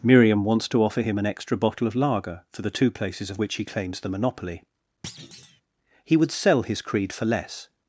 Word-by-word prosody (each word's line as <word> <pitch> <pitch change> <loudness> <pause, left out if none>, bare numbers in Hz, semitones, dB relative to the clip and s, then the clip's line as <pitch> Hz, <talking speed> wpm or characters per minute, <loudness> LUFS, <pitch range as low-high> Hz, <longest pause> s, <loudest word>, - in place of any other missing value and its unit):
Miriam 115 -4 +7
wants 110 +2 +1
to 120 -4 +3
offer 110 +3 0
him 110 -3 -2
an 100 - -1
extra 105 - -3
bottle 110 +1 0
of 110 - -6
lager 100 -10 -1
for - - -10
the 105 - -3
two 125 +3 +2
places 100 -1 -7
of 100 - -9
which 105 -2 -2
he 110 - -4
claims 95 -3 -7
the 100 - -6
monopoly. 95 -5 -4 1.4
He 160 - +4
would 160 - +2
sell - - +4
his - - -5
creed 100 -2 -3
for - - -6
less. 115 0 -3
110 Hz, 205 wpm, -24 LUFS, 100-115 Hz, 1.4 s, Miriam